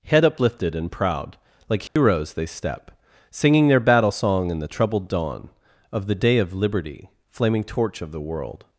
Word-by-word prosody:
Head 155 +1 +5
uplifted 120 - +1
and 80 +1 -5
proud, - - -3 0.3
like 110 -4 -1
heroes 105 - +1
they 80 - -4
step, 80 - -8 0.4
Singing 150 0 +5
their 135 -2 +6
battle 115 -3 +5
song 95 -3 0
in 80 -2 -4
the 75 - -6
troubled 105 -2 -1
dawn 80 -8 -5 0.4
Of 105 -3 -5
the 105 - 0
day 120 +5 +3
of 95 -5 0
Liberty, 95 -8 -4 0.2
flaming 110 -2 0
torch 115 -3 -3
of 80 -3 -9
the 80 - -8
world. 80 +2 -8
105 Hz, 180 wpm, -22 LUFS, 85-115 Hz, 0.4 s, their